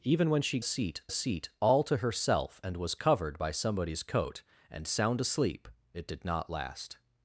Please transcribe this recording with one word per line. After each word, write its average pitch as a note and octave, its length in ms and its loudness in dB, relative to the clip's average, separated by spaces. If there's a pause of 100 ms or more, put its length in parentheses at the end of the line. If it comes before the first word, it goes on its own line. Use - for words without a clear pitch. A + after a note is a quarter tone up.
Even D#3+ 280 4
when D3+ 100 4
she C3+ 200 0
seat F#2+ 440 -2
a - 40 -16
seat - 400 -2 (100)
all C3 240 6
to C#3 140 0
herself G2+ 640 0
and F2+ 140 -4
was F2 180 -2
covered D#2+ 420 2
by D#2 140 -2
somebody's F2 500 -2
coat, - 400 -2 (280)
and D#2 180 -8
sound A2+ 340 0
asleep, - 460 -2 (260)
it E2+ 140 -10
did E2+ 180 -8
not E2 240 -2
last. C#2 480 -8 (280)